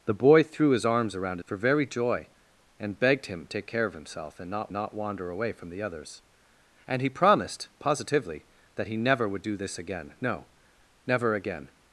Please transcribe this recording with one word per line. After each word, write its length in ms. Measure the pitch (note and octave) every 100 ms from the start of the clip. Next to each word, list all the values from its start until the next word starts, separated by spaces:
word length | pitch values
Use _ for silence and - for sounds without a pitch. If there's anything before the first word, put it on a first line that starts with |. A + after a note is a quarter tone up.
The 80 | -
boy 300 | G2+ C3 D#3+
threw 280 | D#3 - D3+
his 140 | A#2+
arms 300 | A2+ A#2 A2
around 240 | F2+ F#2 F2+
for 120 | - G2
very 300 | A#2+ D3 C#3
joy, 420 | A#2+ A#2+ F#2+ D#2+ _ _ _ _ _
and 200 | G#2 F#2+
begged 280 | B2+ C3+ -
him 200 | F2 D2
take 200 | G#2 -
care 180 | A2+
of 100 | A2
himself, 440 | D#2+ D2 E2+ D2+ -
and 120 | F2+
not 220 | G#2 -
not 220 | G2+ G#2+
wander 340 | G#2+ G#2 G2 F2+
away 240 | F2 A2+
from 160 | F2+ F2
the 140 | F2+
others. 400 | G#2 D#2+ C#2+ - _ _ _ _ _ _ -
And 140 | B2+
he 80 | C3
promised, 600 | - F#3+ F3+ E2+ - - _
positively, 680 | C#3+ D3 A2+ C#3+ G#2 D2+ _ _ _
that 120 | - G2+
he 100 | A2
never 320 | A#2+ C3 G#2+
would 140 | G2
do 160 | G#2+ G2
this 220 | G2 -
again. 360 | F2 F#2 C#2+ -
No, 240 | C3 F2 - _ _ _ _ _ -
never 280 | B2 A#2
again. 360 | G#2 G2 E2 C2 _ _